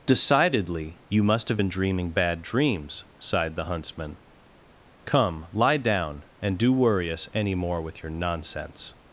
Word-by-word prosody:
"Decidedly 95 - +3
you 105 +1 +3
must 110 +2 +2
have 115 -3 0
been 100 -3 +1
dreaming 90 -2 -2
bad 85 -1 +1
dreams," 110 - -1
sighed 80 -1 0
the 80 - -4
huntsman. 80 -2 -7 0.9
"Come, 80 -1 +1
lie 120 +8 +4
down, 90 - -1 0.2
and 100 -3 -1
do 120 +2 +4
worry 110 -10 +3
us 80 - -3
any 105 -3 0
more 90 -2 -2
with 80 0 -11
your 80 - -9
nonsense." 85 0 -6
90 Hz, 150 wpm, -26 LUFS, 80-110 Hz, 0.9 s, lie